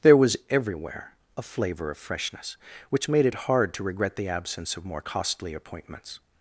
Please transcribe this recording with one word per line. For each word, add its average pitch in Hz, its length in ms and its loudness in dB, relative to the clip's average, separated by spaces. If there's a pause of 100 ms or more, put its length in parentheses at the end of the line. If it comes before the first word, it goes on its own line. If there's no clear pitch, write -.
There 151 160 12
was 131 200 4 (120)
everywhere 98 640 -4 (260)
a - 40 -6
flavor 85 500 -4
of 71 60 -10
freshness, - 600 -10 (320)
which - 200 -2
made 147 160 4
it - 200 0
hard 120 300 2
to - 80 -8
regret 98 320 -2
the 101 120 -6
absence 87 480 -6
of 85 100 -14
more 82 180 -8
costly 90 520 -6
appointments. - 640 -14 (220)